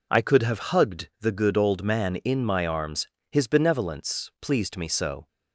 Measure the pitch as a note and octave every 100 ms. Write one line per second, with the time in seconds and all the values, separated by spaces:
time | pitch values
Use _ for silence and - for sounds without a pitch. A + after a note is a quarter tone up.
0 | _ A2+ - C3+ A#2 A2+ - F3+ B2+ E2+
1 | - _ A2 G2 G#2 G2 G#2 F#2 G2+ A2
2 | F#2+ F2+ B2 C3+ A#2 F#2+ E2+ D#2+ D#2 D#2
3 | - _ _ D3 B2+ D3 E3 C#3 F2+ D#2
4 | - - - _ - C3+ G2 F#2+ D#2+ -
5 | D#2+ C#2 - _ _